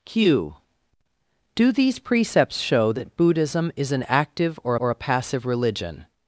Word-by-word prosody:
Q. 160 Hz, -, +1 dB, 1.0 s
Do 240 Hz, +3 st, +4 dB
these 265 Hz, -1 st, +1 dB
precepts 230 Hz, -4 st, +1 dB
show 110 Hz, -1 st, +2 dB
that 125 Hz, +1 st, -9 dB
Buddhism 170 Hz, -1 st, +1 dB
is 140 Hz, 0 st, -4 dB
an 135 Hz, -2 st, -1 dB
active 150 Hz, +5 st, 0 dB
or 120 Hz, 0 st, -1 dB
or 120 Hz, 0 st, -1 dB
a 120 Hz, -, -1 dB
passive 125 Hz, -1 st, -3 dB
religion? 115 Hz, -, -3 dB
140 Hz, 145 wpm, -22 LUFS, 120-170 Hz, 1.0 s, Do